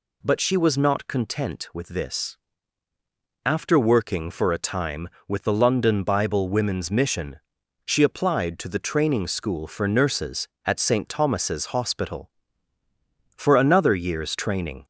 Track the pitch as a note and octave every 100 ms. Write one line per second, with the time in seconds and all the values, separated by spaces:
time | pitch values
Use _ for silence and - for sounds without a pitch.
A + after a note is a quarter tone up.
0 | _ _ B2 C#3 - F#3+ E3 C3+ C#3+ C#3
1 | - C3 A2 - B2 D#2 - E2+ E2 F2+
2 | C#2 - - - _ _ _ _ _ _
3 | _ _ _ _ B2 D#3 - D#3+ A2 A#2+
4 | - F2+ E2 - G2 E2+ - F#2 D#2+ D2+
5 | F2 _ - G2+ - G#2 A#2+ C3 A#2 G#2
6 | F#2 G2+ G#2 G2+ F#2 G#2 G#2 F#2 E2+ G#2+
7 | C3+ - C#2+ C2 _ _ _ _ - -
8 | C#3+ - F#3 D3 F2 F2 F#2 F#2 - D3
9 | D#3 B2+ F2 - A2 E2 D#2 - G2+ A2+
10 | C#3 - C#2 C2+ - _ - G2+ - A2
11 | - - D3+ G2 - D#2 - B2+ A#2+ -
12 | F#2 D2+ C#2+ _ _ _ _ _ _ _
13 | _ _ _ _ - C3+ C3+ F#3 D3+ F#2+
14 | F2 D#2+ D#2 - - G2 E2 C2